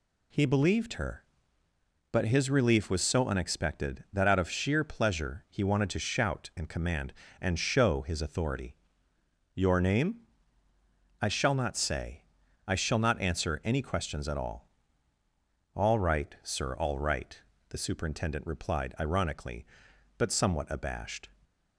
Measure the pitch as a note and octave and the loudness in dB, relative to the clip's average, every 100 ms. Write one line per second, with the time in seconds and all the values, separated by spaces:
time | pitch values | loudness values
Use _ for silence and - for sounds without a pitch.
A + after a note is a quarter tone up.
0 | _ _ _ - C#3+ C#3 D#3 A3+ A3 - | _ _ _ 0 4 4 4 2 -2 -6
1 | C2+ A1+ _ _ _ _ _ _ _ _ | -6 -6 _ _ _ _ _ _ _ _
2 | _ A#2 G#2+ C3+ C3+ C#3 A#2+ A2 - F#2 | _ 0 4 2 4 2 6 4 4 0
3 | - B2+ C3 G2 E2+ - D#2+ - C#2+ C2+ | 2 2 2 0 -2 -2 -4 -2 -6 -6
4 | - G2 F#2+ G2 - - - D3+ D3+ - | -6 2 4 4 2 -4 0 0 -2 0
5 | A2 E2 C#2 C2+ _ - F#2+ G#2 G2+ D#2+ | 0 2 -6 -8 _ -2 2 2 0 -2
6 | - - G#2+ - - - D#2 F2 E2+ D#2+ | -4 0 0 -2 -8 -10 -6 -2 0 -2
7 | C2+ - - - F2+ E2 - C#3 A2+ C#2 | -4 -12 -20 -6 -2 -2 2 4 4 4
8 | C2 D#2+ D#2 - D#2 B1+ B1 - _ _ | -2 -6 -4 -2 -2 -4 -8 -16 _ _
9 | _ _ _ _ _ - F#2 F2+ F2+ G#2 | _ _ _ _ _ 0 4 4 4 2
10 | E3+ A#3 _ _ _ _ _ _ _ _ | 2 -4 _ _ _ _ _ _ _ _
11 | _ _ A2 - C#3+ C3+ A#2 - - C#2 | _ _ -4 2 2 2 -2 -2 -2 -2
12 | A#1+ - _ _ _ _ - F#2+ - A#2 | -4 -12 _ _ _ _ -2 -2 2 2
13 | A2+ - F#2+ E2+ E2+ D2+ A2 C3+ - E2+ | 2 0 0 -2 -2 -4 -2 -2 -2 -6
14 | - D#2 D2 C#2+ B1 A1+ _ _ _ _ | -4 -6 -4 -4 -6 -10 _ _ _ _
15 | _ _ _ _ _ _ _ - G#2 A#2 | _ _ _ _ _ _ _ 0 2 4
16 | F2+ D#2 - - - - C2+ C2 D#2 C#2 | 2 0 -2 -10 -10 -6 -4 -2 -2 -2
17 | D2 C2+ - - _ _ _ - - G2 | -2 -2 -4 -18 _ _ _ -8 -6 -4
18 | D#2+ D2 E2 C#2+ - D#2+ - D#2+ C2 - | -4 -4 -4 -4 -6 -8 -4 -4 -4 -4
19 | D#2 F#2 E2+ C#2+ C2 A1+ - - - _ | -2 0 0 -4 -10 -12 -14 -20 -20 _
20 | _ _ A#2+ - A2 D#2+ - D2 C#2 A#1+ | _ _ -2 2 0 0 -2 -6 -6 -8
21 | A1 - - _ _ _ _ | -10 -14 -16 _ _ _ _